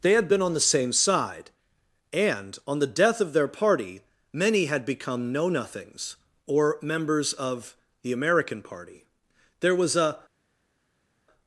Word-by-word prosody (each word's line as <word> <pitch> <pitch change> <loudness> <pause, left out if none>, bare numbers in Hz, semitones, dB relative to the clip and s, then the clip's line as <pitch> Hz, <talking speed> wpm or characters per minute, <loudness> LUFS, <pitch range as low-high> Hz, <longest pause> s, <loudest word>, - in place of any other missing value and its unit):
They 180 +3 +5
had 230 0 +4
been 200 -1 +3
on 180 -2 0
the 150 - -2
same 125 -3 +4
side, - - +2 0.6
and, 100 0 -1
on 140 +1 -3
the 140 - +2
death 225 +11 +3
of 175 -8 -1
their 140 - +3
party, 135 - -1 0.3
many 195 +4 +2
had 145 -5 -3
become 125 -2 -5
Know 150 +6 0
Nothings, 145 - -6 0.3
or 150 +2 +2
members 155 -1 -1
of 125 -4 -7 0.3
the 125 - -6
American 145 -3 0
party. - - -18 0.6
There 180 +1 +3
was 175 -2 +1
a 160 -3 +1
150 Hz, 145 wpm, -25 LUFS, 130-175 Hz, 0.6 s, They